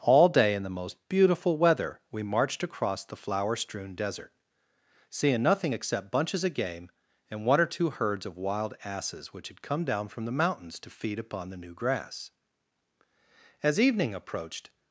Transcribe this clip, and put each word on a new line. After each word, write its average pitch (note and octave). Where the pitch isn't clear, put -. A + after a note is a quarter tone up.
All D3
day G#2+
in G2
the G2
most F#2
beautiful F3+
weather C#3+
we G#2+
marched G#2+
across -
the -
flower G2+
strewn G2
desert, G2+
seeing B2+
nothing E3
except G#2
bunches E3
of F3+
game F2+
and G#2+
one C#3
or E3+
two E3
herds G#2
of F2
wild G#2
asses G2
which F#2
had -
come D#3+
down G#2
from A2+
the A#2
mountains D3
to -
feed G#2+
upon F#2+
the F#2
new F2
grass. A#2+
As D3+
evening G#3
approached E2+